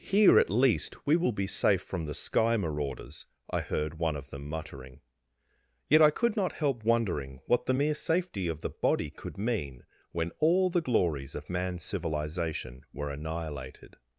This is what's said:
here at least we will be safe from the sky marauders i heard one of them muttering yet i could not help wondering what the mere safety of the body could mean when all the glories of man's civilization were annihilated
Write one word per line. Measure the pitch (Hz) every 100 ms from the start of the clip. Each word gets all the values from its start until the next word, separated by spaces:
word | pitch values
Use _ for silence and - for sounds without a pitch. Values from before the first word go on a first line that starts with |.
here | - 202 202 110
at | -
least | 110 131 78 - -
we | -
will | 165 143
be | 101 95
safe | - 113 95
from | - 90
the | 78
sky | 71 - 120 113 117
marauders | 85 73 71 62 58 - - _ -
i | 87
heard | - 80 78 78
one | 82
of | 76 -
them | 69 71
muttering | 80 - 69 65 67 _ _ _ _ _ _ _ _ _
yet | 156
i | 151
could | 151 233 214
not | 185
help | - 147 123
wondering | 107 117 110 76 67 65 -
what | 120 -
the |
mere | 127 151
safety | 147 - 170 180 101 87
of | 78
the | 78
body | - 123 151 76
could | - 90 80
mean | 110 110 69 64 - _ _
when | 85 82 -
all | 156 180 185
the | 170
glories | 151 113 87 71 69
of | 76 -
man's | 90 92 90
civilization | - 92 82 76 76 85 82 78 62 64 -
were | 67 71
annihilated | 71 78 82 80 71 65 - - - _